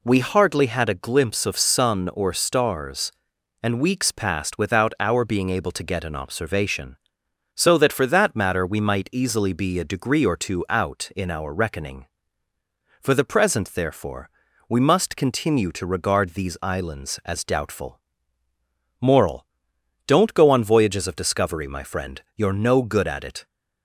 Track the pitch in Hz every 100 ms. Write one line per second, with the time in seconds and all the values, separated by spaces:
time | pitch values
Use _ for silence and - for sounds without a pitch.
0 | 120 127 123 208 196 147 135 123 110 92
1 | - 131 120 - 107 - - - 123 98
2 | 90 - 95 85 - 131 120 82 69 67
3 | - _ _ _ _ _ 117 117 160 190
4 | - - 104 80 73 - 107 113 110 -
5 | 101 120 113 104 92 92 90 - 85 85
6 | 80 71 67 - 80 98 101 - 65 65
7 | _ _ _ _ _ - 170 170 143 -
8 | 127 175 208 110 95 92 92 107 104 101
9 | 92 127 127 110 98 87 95 90 78 95
10 | 120 151 113 85 - 90 - 113 85 -
11 | - - 90 80 76 80 110 - 71 67
12 | 67 _ _ _ _ _ _ _ _ _
13 | - 135 139 220 208 113 92 - 82 -
14 | 71 64 - _ _ _ _ 120 139 180
15 | - - 131 - 165 147 90 - 90 92
16 | 101 98 95 98 90 82 95 92 87 69
17 | 69 - - 82 - 82 71 - 67 _
18 | _ _ _ _ _ _ _ _ _ _
19 | 127 135 92 64 _ _ _ _ _ _
20 | - 143 220 - 151 131 104 113 107 98
21 | 92 - 85 - - 80 71 69 69 -
22 | 65 67 _ - 101 98 117 131 117 104
23 | 85 71 64 - _ _ _ _